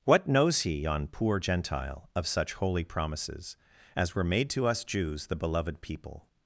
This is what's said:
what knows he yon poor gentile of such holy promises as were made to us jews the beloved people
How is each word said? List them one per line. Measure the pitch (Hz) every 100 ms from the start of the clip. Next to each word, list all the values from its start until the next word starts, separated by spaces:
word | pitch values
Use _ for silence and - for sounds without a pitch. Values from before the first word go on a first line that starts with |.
what | - 175 -
knows | 135 147 -
he | 92 73
yon | 78 76 71
poor | - 110 101
gentile | - 90 82 71 67 69 -
of | - 85
such | - 76
holy | - 95 90
promises | 82 85 78 76 - 69 - - _ - - -
as | 87
were | 101
made | 87 98 139
to | 131 120
us | 117
jews | - 101 82 76 -
the | 78
beloved | 85 82 80 78
people | - 78 71 - _ _